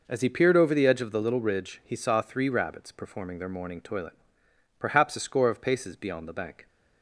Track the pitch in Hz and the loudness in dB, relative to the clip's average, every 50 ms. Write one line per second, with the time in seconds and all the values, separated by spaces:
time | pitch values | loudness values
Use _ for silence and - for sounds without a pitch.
0 | _ - 127 120 127 123 - - 170 180 175 175 170 147 156 147 135 131 127 120 | _ -8 -4 -2 -2 -2 2 4 4 6 8 6 6 6 4 4 6 4 4 4
1 | 127 110 101 107 107 117 120 127 113 107 98 95 92 - - - _ - 120 - | 0 -4 -2 -2 0 0 0 0 0 0 -2 -2 -4 -8 -16 -18 _ -10 -8 -4
2 | - 123 113 110 - - - 131 135 139 127 113 90 80 - - _ - _ - | -2 0 0 0 0 -2 -4 -2 -2 0 0 -2 -2 -2 -6 -14 _ -20 _ -14
3 | - - - 110 95 90 90 85 90 92 95 90 90 87 87 85 _ - 113 98 | -14 -12 -10 -10 -10 -10 -8 -8 -8 -8 -6 -8 -8 -8 -10 -12 _ -6 -6 -6
4 | 85 78 _ _ _ _ _ _ _ _ _ _ _ _ _ _ - 107 - 147 | -6 -8 _ _ _ _ _ _ _ _ _ _ _ _ _ _ -6 2 4 4
5 | 151 - - 113 - - - 139 127 120 104 - - 127 131 123 - 95 82 _ | 4 4 0 -10 -10 -2 0 2 2 2 0 -2 -2 -2 -2 -2 -4 -14 -12 _
6 | - 98 87 82 80 80 78 - 92 76 - - - _ _ _ _ _ _ _ | -8 -8 -8 -8 -10 -10 -8 -8 -10 -10 -12 -18 -20 _ _ _ _ _ _ _